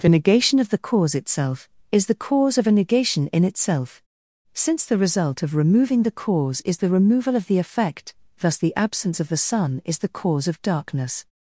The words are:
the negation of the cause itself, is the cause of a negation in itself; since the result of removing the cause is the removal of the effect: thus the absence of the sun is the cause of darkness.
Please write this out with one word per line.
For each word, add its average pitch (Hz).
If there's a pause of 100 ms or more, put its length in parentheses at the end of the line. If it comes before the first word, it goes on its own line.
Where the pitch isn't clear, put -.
the 170
negation 190
of 247
the 208
cause 170
itself, 135 (240)
is 208
the 226
cause 277
of 220
a 220
negation 208
in 170
itself; 160 (520)
since -
the 233
result 175
of 151
removing 226
the 226
cause 143
is 175
the 190
removal 226
of 208
the 190
effect: 180 (260)
thus 165
the 165
absence 196
of 151
the 165
sun 151
is 165
the 196
cause 151
of 170
darkness. 143 (180)